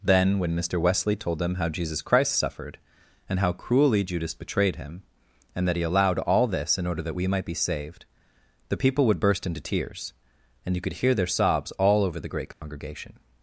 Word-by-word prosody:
Then, 95 +1 +4
when 85 -2 -1
Mister 85 +1 -1
Wesley 95 +4 +2
told 85 -6 -4
them 85 +2 -2
how 85 -2 -1
Jesus 80 -1 -3
Christ - - +3
suffered, - - -2 0.5
and 95 -1 -1
how 90 -2 +2
cruelly 120 +2 +3
Judas 85 -3 -4
betrayed 100 -2 -1
Him, 80 +7 -11 0.5
and 90 0 -1
that 90 - +1
He 85 - -1
allowed 90 +2 +2
all - - +3
this - - 0
in 90 - -3
order 85 -2 -3
that 80 +2 -6
we 90 +1 -2
might 95 0 -1
be 85 - -6
saved, 75 -1 -3 0.6
the - - -1
people 130 0 +3
would 105 - +3
burst 100 -1 +2
into 85 -3 -4
tears, - - -5 0.5
and 90 0 -1
you - - -4
could - - -5
hear 130 0 +2
their 95 -5 0
sobs 90 - +1
all 100 +1 +3
over 90 - -4
the - - -8
great - - -6
congregation. 75 0 -12
90 Hz, 205 wpm, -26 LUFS, 85-100 Hz, 0.6 s, Then